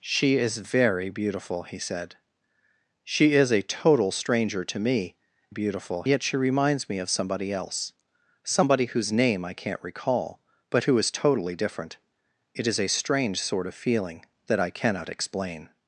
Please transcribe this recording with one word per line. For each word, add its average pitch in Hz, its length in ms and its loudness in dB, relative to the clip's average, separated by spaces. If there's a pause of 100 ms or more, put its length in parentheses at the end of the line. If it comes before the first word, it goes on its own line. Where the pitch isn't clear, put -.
"She 135 340 2
is 120 200 0
very 98 540 2
beautiful," 92 520 -4
he 92 140 -10
said. 87 380 -8 (880)
"She 151 300 4
is 139 180 6
a 104 100 4
total 120 500 4
stranger 104 540 0
to - 140 -6
me, 107 360 0 (360)
beautiful 95 560 -4
yet 135 160 2
she - 140 -4
reminds 135 520 0
me 98 100 -4
of 90 120 -6
somebody 95 420 -2
else, - 400 -6 (520)
somebody 135 420 4
whose 107 240 -2
name 107 340 2
I 90 80 -8
can't - 300 -8
recall, 90 580 -4 (300)
but 123 140 2
who 131 120 4
is 107 140 2
totally 92 460 0
different. 87 400 -6 (580)
It 117 140 -4
is 107 100 -2
a 98 80 0
strange 123 540 -2
sort 92 260 -4
of 90 80 -10
feeling 95 500 -4 (220)
that 107 140 2
I 87 100 0
cannot 92 380 -2
explain." 87 600 -8 (200)